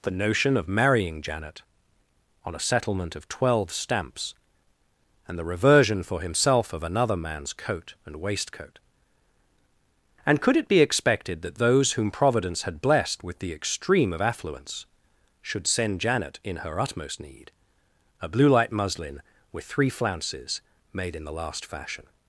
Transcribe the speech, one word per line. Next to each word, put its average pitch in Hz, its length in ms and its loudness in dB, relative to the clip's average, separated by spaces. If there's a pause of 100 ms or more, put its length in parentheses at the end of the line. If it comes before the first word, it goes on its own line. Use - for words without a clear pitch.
The - 80 -2
notion 107 460 2
of 82 100 -2
marrying 98 540 2
Janet 78 400 -10 (800)
on 85 120 -10
a - 140 -4
settlement 98 460 -2
of 76 120 -14
twelve 117 440 0
stamps, - 640 -4 (920)
and 87 100 -6
the 85 80 -4
reversion 107 560 6
for 87 200 -6
himself 113 520 2
of 80 80 -6
another 104 340 0
man's 78 380 -8
coat - 400 -8 (100)
and 76 120 -16
waistcoat! 87 640 -8 (1500)
and 147 160 4
could 262 160 4
it 320 100 0
be 190 140 6
expected 101 600 2
that 85 160 -10
those 123 340 4
whom 107 160 0
Providence 107 540 0
had 82 180 -8
blessed 131 420 0
with 87 160 -10
the 87 140 -6
extreme 127 580 0
of 82 100 -4
affluence 78 640 -4 (540)
should - 260 -6
send 104 320 0
Janet, 110 460 -2
in 92 120 -6
her 78 220 -6
utmost 90 400 -6
need, 69 320 -18 (680)
a 85 80 -8
blue 120 180 6
light 123 240 6
muslin 87 500 -4 (300)
with 82 140 -10
three 139 240 0
flounces 90 720 -6 (320)
made 92 220 -6
in 78 100 -10
the 76 120 -8
last 80 280 -8
fashion? - 440 -12 (200)